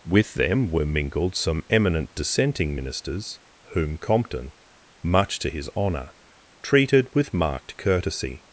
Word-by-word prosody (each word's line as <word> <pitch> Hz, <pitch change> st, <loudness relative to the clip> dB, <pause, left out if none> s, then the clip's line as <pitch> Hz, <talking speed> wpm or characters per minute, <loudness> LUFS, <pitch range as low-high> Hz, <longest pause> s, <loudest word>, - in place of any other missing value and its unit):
With 100 Hz, +6 st, +3 dB
them 130 Hz, -3 st, +2 dB
were 80 Hz, -3 st, 0 dB
mingled 75 Hz, +5 st, -1 dB
some 80 Hz, -4 st, 0 dB
eminent 90 Hz, -9 st, +2 dB
dissenting 90 Hz, -, 0 dB
ministers, 65 Hz, -2 st, -7 dB, 0.3 s
whom 80 Hz, -1 st, -2 dB
Compton, 110 Hz, -, -1 dB, 0.5 s
much 95 Hz, +4 st, +2 dB
to -, -, -1 dB
his -, -, -7 dB
honour, 85 Hz, -10 st, -3 dB, 0.5 s
treated 135 Hz, -2 st, +5 dB
with 145 Hz, 0 st, +1 dB
marked 80 Hz, -7 st, -2 dB
courtesy. 90 Hz, -2 st, -2 dB
90 Hz, 125 wpm, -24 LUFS, 75-110 Hz, 0.5 s, treated